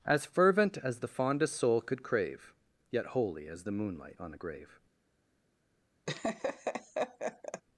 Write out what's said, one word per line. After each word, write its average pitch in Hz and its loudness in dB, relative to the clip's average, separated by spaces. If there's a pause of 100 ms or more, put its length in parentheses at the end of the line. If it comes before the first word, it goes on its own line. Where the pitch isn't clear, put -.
As 147 4
fervent 190 4
as 127 -2
the 123 -4
fondest 143 0
soul 117 4
could - -4
crave, 90 -2 (360)
Yet 117 -2
holy 82 -2
as 87 -12
the 104 -4
moonlight 95 -6
on 80 -10
a 76 -14
grave. 76 -10 (3000)